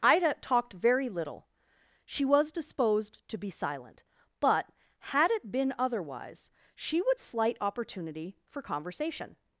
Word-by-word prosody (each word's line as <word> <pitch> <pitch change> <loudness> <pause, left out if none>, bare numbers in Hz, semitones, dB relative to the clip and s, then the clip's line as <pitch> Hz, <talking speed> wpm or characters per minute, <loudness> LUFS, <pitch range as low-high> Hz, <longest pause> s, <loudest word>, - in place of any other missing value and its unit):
Ida 325 -5 +7
talked 245 -3 +1
very 245 +7 +3
little. 170 -7 -6 0.6
She 280 - 0
was 290 +2 +5
disposed 220 -10 0
to 220 - -5
be 205 -1 -6
silent; 145 -7 -4 0.4
but - - +4 0.4
had - - +6
it 435 - -1
been 265 +1 0
otherwise 215 - -3 0.2
she 330 +3 0
would - - +2
slight 230 - +2
opportunity 190 -5 -5
for 285 - -9
conversation. 180 - -4
235 Hz, 130 wpm, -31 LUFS, 185-285 Hz, 0.6 s, Ida